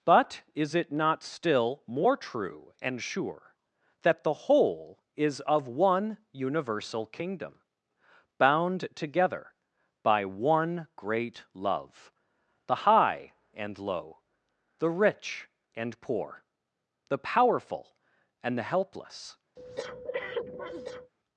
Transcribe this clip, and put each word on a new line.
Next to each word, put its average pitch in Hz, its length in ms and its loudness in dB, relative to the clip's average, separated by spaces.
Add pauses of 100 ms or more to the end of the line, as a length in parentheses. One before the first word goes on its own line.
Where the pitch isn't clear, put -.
But 196 380 6 (120)
is 147 180 -2
it 170 180 0
not 156 320 0
still 131 640 0
more 170 320 2
true 85 640 -8
and 123 200 -4
sure, - 540 -8 (460)
that - 220 2
the - 260 -2
whole 92 540 4 (120)
is 147 260 -2
of 147 280 0
one 190 500 2 (140)
universal 131 760 -4
kingdom 165 540 -10 (760)
(bound 160 560 2
together 151 580 -2 (500)
by 107 220 4
one 156 600 0 (100)
great 110 560 -4
love), 90 580 -6 (560)
the - 200 0
high 123 480 4 (180)
and 104 260 -8
low, 87 420 -6 (580)
the 160 100 0
rich - 600 -2 (280)
and 117 240 -6
poor, 85 440 -6 (680)
the 139 80 -2
powerful 175 760 0 (480)
and 123 140 -4
the 113 140 -6
helpless? - 680 -6 (2000)